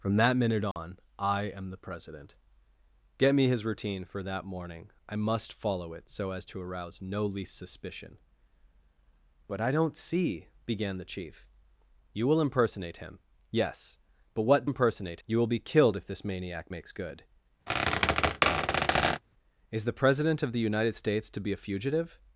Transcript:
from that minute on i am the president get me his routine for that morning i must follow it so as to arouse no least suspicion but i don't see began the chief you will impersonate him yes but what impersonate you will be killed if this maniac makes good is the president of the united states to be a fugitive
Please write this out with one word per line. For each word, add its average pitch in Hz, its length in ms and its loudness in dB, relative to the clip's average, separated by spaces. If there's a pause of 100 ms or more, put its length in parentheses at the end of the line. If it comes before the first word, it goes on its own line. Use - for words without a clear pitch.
from 101 160 2
that 123 180 6
minute 113 280 4
on 90 340 -6 (220)
i 101 240 0
am 95 260 -8
the 92 80 -10
president 80 560 -12 (840)
get 139 160 6
me 139 120 6
his 123 160 2
routine 101 400 -2
for 95 200 -8
that 95 220 -4
morning 90 440 -10 (180)
i - 80 -8
must 107 380 0
follow 90 400 -4
it 82 160 -14
so 98 220 -4
as 92 140 -6
to - 160 -10
arouse 90 420 -8
no 101 240 0
least 98 280 -4
suspicion - 640 -12 (1300)
but - 140 -4
i 117 80 2
don't 151 260 2
see 127 520 -2 (180)
began 101 320 -2
the 90 80 -8
chief 82 400 -12 (680)
you 107 120 0
will 160 160 4
impersonate 113 560 0
him 80 220 -14 (320)
yes - 480 -2 (340)
but 113 80 0
what 131 240 6
impersonate 113 640 0
you 113 100 2
will 117 80 4
be 113 140 0
killed 127 360 6
if 92 120 -8
this - 160 -8
maniac 92 500 -6
makes 85 220 -10
good 78 320 -10 (2500)
is 110 120 -2
the 113 140 0
president 147 460 4
of 120 80 -2
the 120 80 0
united 110 340 2
states 107 380 0
to - 80 -4
be 98 120 -2
a 92 60 0
fugitive 139 600 -2 (160)